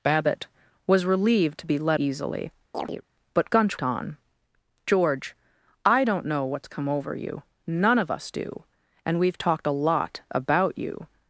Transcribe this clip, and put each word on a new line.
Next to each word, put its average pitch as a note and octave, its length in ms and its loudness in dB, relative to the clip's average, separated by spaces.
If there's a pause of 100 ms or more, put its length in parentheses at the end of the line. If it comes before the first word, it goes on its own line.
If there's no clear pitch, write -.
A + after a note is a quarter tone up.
Babbitt D3+ 440 0 (400)
was F#3+ 180 4
relieved F#3+ 540 2
to - 80 -14
be D3+ 100 2
let D#3 220 2
easily, C#3 540 -4 (800)
but E3+ 160 2
Gunch A3 320 2
on: C3 380 -4 (720)
"George, E3 480 0 (480)
I B3+ 200 4
don't G#3 220 0
know D3 180 0
what's C3+ 220 -6
come C#3+ 220 -6
over C#3+ 260 -4
you; - 300 -8 (200)
none G3+ 360 2
of F3 100 -4
us - 220 -6
do; - 340 -8 (400)
and E3+ 160 0
we've F3+ 180 0
talked E3 300 -2
a C#3+ 80 0
lot D3 460 -2 (100)
about D#3 460 0
you. - 320 -10 (200)